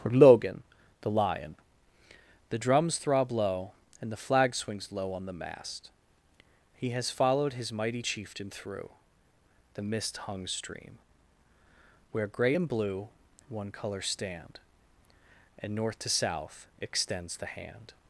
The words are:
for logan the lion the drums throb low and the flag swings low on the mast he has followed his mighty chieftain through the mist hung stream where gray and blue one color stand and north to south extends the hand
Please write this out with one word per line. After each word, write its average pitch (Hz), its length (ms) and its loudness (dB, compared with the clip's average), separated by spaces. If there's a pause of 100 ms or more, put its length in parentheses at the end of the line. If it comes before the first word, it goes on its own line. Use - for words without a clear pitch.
for - 80 -4
logan 120 540 10 (380)
the 110 100 -4
lion 92 460 -2 (920)
the 113 80 -4
drums 135 400 2
throb 131 340 0
low 98 420 -2 (280)
and 113 100 -8
the 113 60 -10
flag 131 380 2
swings 101 360 -8
low 95 220 -4
on 92 140 -8
the 95 60 -10
mast 82 580 -12 (840)
he 127 140 -6
has 120 220 -4
followed 139 420 2
his 120 180 -8
mighty 117 300 -4
chieftain 101 500 -8
through - 420 -12 (840)
the 107 80 -6
mist 104 360 -6
hung 95 280 -8
stream - 520 -12 (1120)
where 107 160 -2
gray 123 260 2
and 175 160 0
blue 104 400 -2 (400)
one 104 220 -8
color 98 320 -8
stand - 580 -8 (1000)
and 104 160 -6
north 110 260 -4
to 117 100 -8
south 85 580 -4 (140)
extends - 560 -6
the 87 80 -10
hand 87 480 -14 (160)